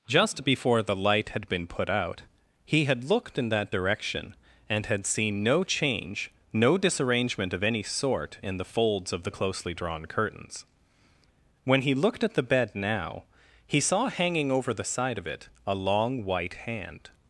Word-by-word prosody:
Just 220 0 +4
before 125 -4 +3
the 100 0 0
light 105 +2 +3
had 105 0 -6
been 90 -3 -2
put 85 - -4
out - - -1 0.4
he 155 0 +4
had 135 -4 +1
looked 215 - 0
in 125 -6 0
that 105 -3 -1
direction, 95 +3 -2 0.3
and 105 0 -1
had 100 -3 -1
seen 105 -2 +1
no 165 - +4
change, 150 -8 -1 0.2
no 115 +9 +5
disarrangement 125 - +1
of 90 - -3
any 110 0 +2
sort - - -2
in 95 -1 -5
the 90 - -6
folds 100 -2 0
of 85 -2 -5
the - - -4
closely 95 -2 -4
drawn 80 -2 -6
curtains. - - -4 1.0
When 135 0 +5
he 140 0 +3
looked 210 - +1
at 220 - +1
the 150 - +3
bed 125 -4 +2
now, 100 +1 -3 0.4
he 145 - +3
saw 185 +7 +3
hanging 170 -6 +1
over 130 -2 +1
the - - -7
side 125 -1 -1
of - - -11
it - - -8 0.2
a 100 - +1
long 105 +6 0
white 90 -2 -2
hand. 115 -5 -9
115 Hz, 175 wpm, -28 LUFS, 100-135 Hz, 1.0 s, no